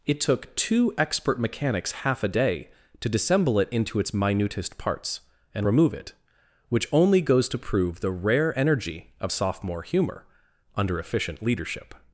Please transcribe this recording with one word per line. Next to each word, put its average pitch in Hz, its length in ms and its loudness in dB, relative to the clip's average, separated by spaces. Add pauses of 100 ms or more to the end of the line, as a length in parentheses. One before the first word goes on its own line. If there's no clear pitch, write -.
It 147 140 0
took - 360 0
two 233 420 2
expert - 420 0
mechanics 117 640 -2
half 135 200 -2
a 107 40 0
day 95 420 0 (320)
to 117 80 -4
dissemble 123 500 2
it 95 120 2
into 113 280 0
its - 140 -2
minutest 101 640 0
parts - 440 -4 (320)
and 104 160 0
remove 123 280 4
it, - 200 -12 (560)
which 117 240 0
only 185 280 6
goes 127 280 2
to - 80 -4
prove 90 440 -2
the 95 100 -2
rare 113 460 0
energy 117 640 -2
of 98 140 -4
sophomore 95 520 -4
humor - 420 -2 (500)
under 92 240 0
efficient 82 420 -4
leadership. - 540 -4 (180)